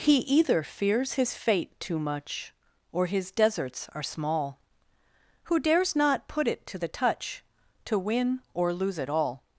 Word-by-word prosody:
He 295 -1 +7
either 280 - +4
fears 215 - 0
his 255 -3 +1
fate 205 -6 0
too 165 -4 -3
much, 145 -1 -5 0.4
Or 180 +2 +1
his 190 0 -2
deserts 215 - +1
are 150 - -6
small, 150 -2 -2 0.9
Who 335 -1 +2
dares 335 +3 +3
not 295 -3 +3
put 305 0 -1
it - - -1
to - - -9
the - - -3
touch, - - -1 0.4
To 210 -4 0
win 250 +6 0
or 175 0 +1
lose 190 0 -2
it 135 -1 -4
all.' 150 -4 -1
195 Hz, 165 wpm, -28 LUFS, 155-260 Hz, 0.9 s, He